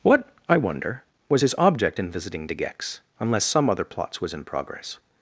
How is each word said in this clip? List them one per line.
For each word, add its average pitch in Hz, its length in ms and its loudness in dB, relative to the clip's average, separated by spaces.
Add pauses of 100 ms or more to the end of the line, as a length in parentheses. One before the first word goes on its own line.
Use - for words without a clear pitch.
What, 262 240 4 (220)
I 170 80 6
wonder, 95 460 -2 (260)
was 139 140 6
his 135 160 2
object 147 420 2
in 90 140 -4
visiting 82 340 -6
De 80 80 -6
Gex - 460 -8 (200)
unless 113 240 0
some 143 240 2
other 98 160 0
plots - 380 -8
was 82 100 -4
in 73 120 -10
progress? - 540 -10 (240)